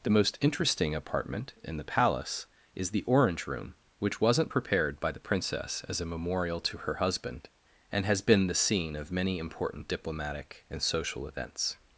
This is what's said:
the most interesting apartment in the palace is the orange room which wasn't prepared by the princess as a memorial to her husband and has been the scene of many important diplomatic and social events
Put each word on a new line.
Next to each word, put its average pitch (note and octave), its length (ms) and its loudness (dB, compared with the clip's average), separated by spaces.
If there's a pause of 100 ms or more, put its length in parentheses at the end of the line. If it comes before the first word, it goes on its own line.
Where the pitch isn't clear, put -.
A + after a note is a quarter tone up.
the G2 60 0
most G#2 320 4
interesting D#2+ 540 2
apartment - 580 -4 (100)
in D#2 140 -6
the D2 60 -6
palace - 640 0 (260)
is F#2 160 -4
the G2+ 140 -2
orange A#2+ 420 4
room A#1 300 -8 (240)
which G#2 200 0
wasn't A#2+ 300 4
prepared E2 540 0
by D#2+ 100 0
the D2 80 -10
princess - 720 -2
as - 120 -4
a E2+ 40 -2
memorial E2+ 560 -2
to - 180 -4
her - 160 -4
husband - 540 -2 (420)
and G2 140 0
has G2 160 2
been G2 260 6
the F2 80 0
scene E2+ 400 0
of D2+ 160 -6
many F#2 280 0
important D#2+ 500 -6
diplomatic D2 840 -6
and - 100 -6
social - 460 -2
events - 520 -6 (180)